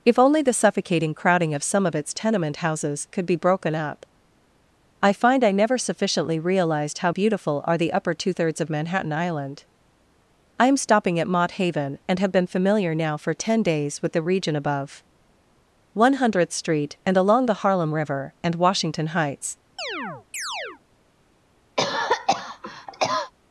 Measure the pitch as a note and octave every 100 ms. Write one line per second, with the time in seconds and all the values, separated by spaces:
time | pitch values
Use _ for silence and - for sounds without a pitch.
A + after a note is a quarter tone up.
0 | A#3 A#3 C4 D#4 C4+ A#3 G#3 G3+ - E3+
1 | D#3 D3+ F#3 F3 D#3+ D3 - G3+ F#3 G3
2 | - - A3 G#3+ D3+ D#3 E3 D#3 D3+ C#3+
3 | - - F3 E3+ F3+ F#3+ E3+ D#3 D3+ C3+
4 | - _ _ _ _ _ _ _ _ _
5 | G3+ G3 A#3+ C4 A3+ G3 A3 B3+ - F#3
6 | G3 - D3 D#3+ E3+ F#3+ E3 D3+ D3 -
7 | F3+ F3 G#3+ G3+ - C#3+ - E3+ E3 G3
8 | - D#3+ G3 F3+ E3 D#3 D#3+ D3+ E3 F#3+
9 | D#3 D3+ F3 D#3 C#3 C#3+ _ _ _ _
10 | _ _ _ _ _ - B3 C#4 - G#3
11 | G3+ E3+ D#3+ F3+ F3 - F3+ D#3 C#3 C#3
12 | - F#3 G3+ F#3 F3+ F#3 F#3+ G#3+ F3 D#3+
13 | D#3+ D3+ - D#3 - A3+ F#3+ D3+ D3 -
14 | E3+ F3 D#3+ F#3+ E3+ D3+ C#3+ C#3+ C#3 -
15 | _ _ _ _ _ _ _ _ _ G3
16 | B3 C4+ B3 F#3+ E3 - - D3+ D3 -
17 | F#3+ F#3+ F#3+ A#3 B3 F#3+ G3+ F#3+ D#3 D#3
18 | D3+ C#3 C#3 _ E3+ E3 F3+ G3 E3 D3+
19 | D#3 E3+ D3 - - - _ - D5+ A4
20 | A4 E4 _ - C6+ A5 B4 D#4+ _ _
21 | _ _ _ _ _ _ _ - - A4
22 | A#4 - - - - - - - - -
23 | - - - _ _